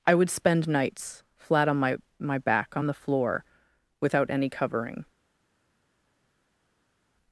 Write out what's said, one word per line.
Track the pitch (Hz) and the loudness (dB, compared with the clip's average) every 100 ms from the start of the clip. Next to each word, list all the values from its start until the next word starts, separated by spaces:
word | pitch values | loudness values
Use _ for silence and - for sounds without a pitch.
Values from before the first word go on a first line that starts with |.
| - | 4
I | |
would | 175 180 | 2 2
spend | - 175 165 160 | 2 2 2 2
nights | 143 131 - - - _ | 0 -2 -6 -16 -16 _
flat | _ - 156 147 | _ 0 2 2
on | 143 | 2
my | 131 123 _ _ | 0 -2 _ _
my | 147 135 | -6 -2
back | 120 110 - | 0 0 0
on | 143 147 | -4 -4
the | |
floor | 139 - 139 120 85 - _ _ _ _ _ | -6 -2 0 0 -4 -8 _ _ _ _ _
without | 143 147 135 | 0 2 0
any | 139 135 | -2 -4
covering." | - 131 117 117 - - _ _ _ _ _ _ _ _ _ _ _ _ _ _ _ _ _ _ _ _ _ _ | -2 -4 -4 -6 -10 -16 _ _ _ _ _ _ _ _ _ _ _ _ _ _ _ _ _ _ _ _ _ _